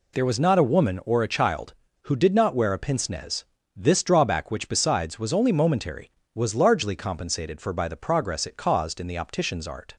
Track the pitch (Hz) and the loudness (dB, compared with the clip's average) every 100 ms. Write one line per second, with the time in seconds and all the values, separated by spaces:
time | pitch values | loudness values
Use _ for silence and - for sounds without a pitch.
0 | _ - 127 113 175 190 127 165 123 92 | _ -2 0 2 4 4 4 4 2 -2
1 | - 117 107 - 117 78 58 _ _ _ | 0 0 0 0 0 0 -8 _ _ _
2 | - 135 185 208 214 127 107 95 - 131 | -6 2 4 4 4 2 0 0 -2 -4
3 | - 85 - - - _ _ - 104 180 | -4 -8 -8 -10 -10 _ _ -2 2 2
4 | - 175 123 82 - 107 - 113 160 113 | 4 4 4 0 -2 -8 -4 -2 0 0
5 | 82 - 110 175 254 160 165 135 87 67 | -2 -6 -2 0 2 2 2 0 -4 -10
6 | - _ _ 110 117 110 190 214 104 92 | -16 _ _ -4 -2 2 4 4 0 -4
7 | 104 82 87 - 80 78 101 87 85 80 | -6 -6 -6 -6 -6 -6 -6 -4 -4 -6
8 | - 165 101 80 - - 180 117 80 - | -2 -2 0 -6 -6 -4 0 0 0 -6
9 | 90 87 82 - 170 87 78 65 - | -6 -6 -6 -6 -4 -6 -8 -12 -14